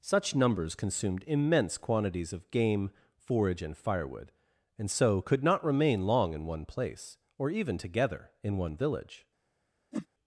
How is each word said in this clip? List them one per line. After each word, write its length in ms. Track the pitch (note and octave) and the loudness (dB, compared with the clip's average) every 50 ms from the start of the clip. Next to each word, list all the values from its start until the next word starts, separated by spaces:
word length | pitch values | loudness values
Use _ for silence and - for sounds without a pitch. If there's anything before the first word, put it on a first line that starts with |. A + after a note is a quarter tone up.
| - | -2
Such 300 | - G3 G3+ - - - | 2 0 0 0 0 2
numbers 400 | C#3 C3 B2 A2 F#2 E2 D#2+ - | 4 4 4 4 2 -2 -4 -4
consumed 500 | - - G2 - - - G2 F#2 F#2 - | -4 -4 -4 -2 -2 -2 -2 -2 -2 -2
immense 500 | D#3 D3+ C#3+ C#3+ D3+ E3 D3+ A2 E2 - | -2 0 2 2 4 4 4 2 0 -4
quantities 560 | - - - A#2 A2 G#2+ G2 E2+ F2+ E2+ D#2+ G2+ | -8 -2 0 0 2 2 0 -2 -4 -6 -6 -8
of 160 | E2+ - _ | -12 -12 _
game, 400 | - A#2+ A2+ A2 G#2+ G2+ G2 F#2+ - _ _ _ _ | 0 2 4 4 4 2 0 -2 -6 _ _ _ _
forage, 440 | _ _ - B2+ A2+ G#2 F#2+ F2+ F2 | _ _ -2 2 2 2 2 0 -2
and 160 | F2+ D#2 D#2 | -4 -8 -8
firewood 540 | - - A2 G2 F2+ D#2 C2+ B1 G1+ - - _ _ _ _ _ _ _ _ _ - | -6 -4 -2 -2 -2 -2 -4 -8 -12 -14 -16 _ _ _ _ _ _ _ _ _ -8
and 100 | G#2+ G2+ | -6 -4
so 320 | - - C3+ A#2 G2+ F#2+ | 2 4 4 4 4 2
could 240 | - - C#3+ C3 | 2 2 0 2
not 220 | C3+ D#3+ F#3+ - - | 4 2 2 2 2
remain 400 | D#3+ C#3 C#3 D#3 D3+ A#2+ G2 F#2 | 0 2 4 4 4 4 2 2
long 300 | G2+ A#2 B2+ G#2 E2+ D#2+ | 2 2 2 2 0 -2
in 100 | D2+ D#2 | -6 -6
one 220 | E2 E2 D#2 D#2 | -6 -6 -6 -8
place, 500 | - - - B2+ E2+ - - - - - _ _ _ _ - | -8 -6 -6 -6 -6 -6 -10 -16 -18 -20 _ _ _ _ -6
or 100 | C3+ C#3+ | -4 -4
even 300 | F3+ A3 G#3+ C#3 F#2 | -2 -2 -2 -2 -4
together 560 | E2 - F#2 F2 A2+ C3+ A#2 - - - - _ _ - | -4 -6 -4 0 0 0 0 -2 -8 -12 -18 _ _ -4
in 140 | G#2 G2+ | -2 0
one 180 | F#2+ F2+ E2 D#2 | 0 -2 -2 -2
village. 500 | - C3+ D3+ B2 B1+ - - - - _ _ _ _ _ _ _ _ _ _ _ _ _ _ - - - _ _ _ _ | -2 -2 -2 -2 -4 -8 -12 -20 -20 _ _ _ _ _ _ _ _ _ _ _ _ _ _ -10 -10 -10 _ _ _ _